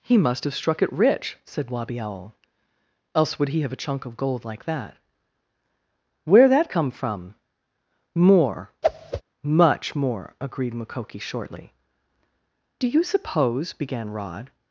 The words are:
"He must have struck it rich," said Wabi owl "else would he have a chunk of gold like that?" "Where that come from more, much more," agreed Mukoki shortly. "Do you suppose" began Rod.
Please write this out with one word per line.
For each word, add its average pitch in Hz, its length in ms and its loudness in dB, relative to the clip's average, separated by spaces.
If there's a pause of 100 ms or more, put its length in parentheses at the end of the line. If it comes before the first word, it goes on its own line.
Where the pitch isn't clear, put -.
"He 240 160 2
must 127 260 2
have 143 100 -4
struck - 280 -2
it 185 100 0
rich," - 540 0
said 131 240 -8
Wabi 120 300 -6
owl 104 360 -8 (800)
"else 156 240 0
would 143 100 0
he 156 120 -2
have 135 100 -4
a 131 60 -10
chunk 139 280 -6
of 117 120 -12
gold 131 260 -4
like 110 220 -12
that?" 143 320 -8 (1300)
"Where 233 240 8
that 285 220 2
come 151 200 0
from 98 460 -8 (800)
more, 170 560 4 (720)
much 151 540 2
more," 123 440 -4
agreed 127 320 -6
Mukoki 113 460 -8
shortly. - 560 -10 (1040)
"Do 254 80 -2
you 269 160 2
suppose" 147 720 -2
began 117 380 -6
Rod. 104 420 -10 (180)